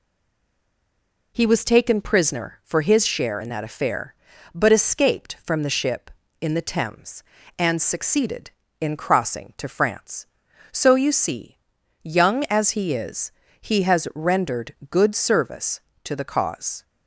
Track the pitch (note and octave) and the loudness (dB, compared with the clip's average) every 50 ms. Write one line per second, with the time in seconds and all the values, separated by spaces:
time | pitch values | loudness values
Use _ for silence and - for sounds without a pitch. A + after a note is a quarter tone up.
0 | _ _ _ _ _ _ _ _ _ _ _ _ _ _ _ _ _ _ _ _ | _ _ _ _ _ _ _ _ _ _ _ _ _ _ _ _ _ _ _ _
1 | _ _ _ _ _ _ _ - A#3 G#3+ A3+ - - - A#3+ A#3+ A#3+ - A3 G#3 | _ _ _ _ _ _ _ 0 4 4 4 2 4 4 4 4 4 4 0 0
2 | - - - F#3+ E3 - D3+ B2 A2 - - _ _ _ - D#3+ D3 E3+ G#3+ A3 | 0 2 2 2 2 2 -2 -6 -10 -10 -14 _ _ _ -2 0 4 4 4 4
3 | G#3+ - - - C3+ A2+ G#2 G2+ A2+ A#2+ B2 G#2+ G#2+ A2 - - D3 A#2+ G2 - | 4 0 -2 -2 -2 -2 -2 -4 -6 -6 -8 -8 -8 -10 -6 -4 -4 -4 -4 -6
4 | - - _ _ _ _ - - - - - E3+ G#3 G#3+ A3 G#3+ - - - - | -8 -12 _ _ _ _ -20 -20 -20 -18 -4 2 4 6 6 6 4 -2 0 2
5 | C#4+ C4 - - _ - - - _ - E3 D#3 D3 C#3+ - - - C3 A#2+ - | 2 2 2 -2 _ -16 -18 -14 _ -4 -2 -2 0 -2 -2 -2 -2 -2 -4 -4
6 | _ - - _ _ _ _ _ E3 D#3 D#3 E3 E3 - - E3+ B2 G#2+ - - | _ -20 -20 _ _ _ _ _ -4 -2 -2 -2 -4 -4 -4 -4 -4 -4 -6 -14
7 | - - - - _ _ _ _ - - _ - F3 E3+ E3 D#3+ - - - - | -16 -16 -16 -16 _ _ _ _ -20 -20 _ -2 0 0 0 0 -2 -2 -2 -4
8 | - - - D4 C4 - - - - - _ _ _ _ _ _ D#3+ D3+ D3+ - | -4 -2 -2 -2 -2 -2 -6 -10 -12 -20 _ _ _ _ _ _ -6 -6 -6 -8
9 | - - E3 C3 A2+ - - - - - _ - - C3 - - D3 A#2+ F#2+ - | 2 2 4 4 4 0 -8 -8 -10 -14 _ -12 -12 -12 -2 -2 -2 -2 -2 -10
10 | _ - - - - _ _ _ _ _ _ _ - - - - - C4 B3+ C4 | _ -14 -14 -14 -14 _ _ _ _ _ _ _ -20 -10 -6 4 6 6 6 6
11 | C4 D4 C#4+ - - - C3 A2+ - - _ _ _ _ _ _ _ _ _ _ | 4 0 0 0 -2 -2 -4 -8 -10 -16 _ _ _ _ _ _ _ _ _ _
12 | _ D#3+ D#3 F3 E3+ F#3+ A3 C4+ D4 - G#3 G#3+ G#3 - - G#3+ G3 F3 C#3 A2+ | _ -2 2 4 4 4 4 0 -2 0 0 0 0 0 -2 -2 -2 -2 -2 -4
13 | G2+ - - - - - _ _ _ _ _ _ - - G#3+ G3+ F3+ F#3 F#3 E3 | -4 -8 -8 -8 -10 -10 _ _ _ _ _ _ -6 -2 0 0 4 4 2 2
14 | - - - D3+ D#3 F3 F#3 F#3+ F#3 D3 B2+ A#2+ A#2 - - _ C3+ - - F3+ | 2 -4 -10 -4 0 0 0 0 0 -2 -4 -4 -6 -8 -14 _ -18 -2 2 2
15 | G3+ G#3+ G#3 - - - A3 E3+ B2+ - B1 - - - - - _ _ _ _ | 2 2 2 -2 0 2 2 2 2 -2 -6 -8 -6 -8 -8 -8 _ _ _ _
16 | _ - D3 C3+ C#3 - - B2 G2 E2 - - - - - - _ _ _ _ | _ -8 -8 -8 -8 -2 -2 0 0 0 -4 -6 -8 -8 -8 -10 _ _ _ _
17 | _ | _